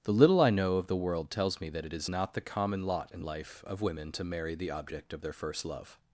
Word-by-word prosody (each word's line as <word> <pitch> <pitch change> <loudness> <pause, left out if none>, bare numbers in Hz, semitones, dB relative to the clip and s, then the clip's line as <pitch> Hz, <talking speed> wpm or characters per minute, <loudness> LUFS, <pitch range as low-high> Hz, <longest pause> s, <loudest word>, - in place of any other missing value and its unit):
The 105 - +1
little 155 - +10
I 155 - +10
know 95 -3 +3
of 95 -1 -1
the 95 - 0
world 85 -4 -1
tells 95 -2 0
me 80 - -5
that 80 0 -6
it 80 - -10
is 80 +1 -3
not 90 +1 -2
the - - -2
common 100 -2 -2
lot 90 -1 -2
in 85 - -10
life 75 -1 -8
of 100 +1 -7
women 80 -6 -3
to 95 - -4
marry 85 -2 -4
the 90 +3 -5
object 75 -1 -8
of - - -9
their - - -5
first - - -5
love. - - -9
90 Hz, 275 wpm, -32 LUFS, 80-95 Hz, -, little